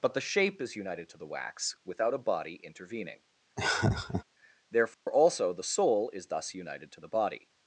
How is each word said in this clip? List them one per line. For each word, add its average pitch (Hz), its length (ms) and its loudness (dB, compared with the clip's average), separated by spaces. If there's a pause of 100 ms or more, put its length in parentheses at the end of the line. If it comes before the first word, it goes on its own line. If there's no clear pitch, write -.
But 131 140 2
the 135 60 0
shape 196 400 2
is 123 140 -6
united 90 340 -6
to - 80 -20
the 80 100 -12
wax 69 580 -6
without 113 300 2
a 131 80 -6
body 82 320 0
intervening. 92 680 -10 (1500)
Therefore - 420 2
also 131 420 4
the 90 100 -8
soul 123 500 2
is 92 140 -10
thus 80 260 -6
united 76 380 -10
to - 100 -20
the 78 80 -18
body. 101 440 -2 (140)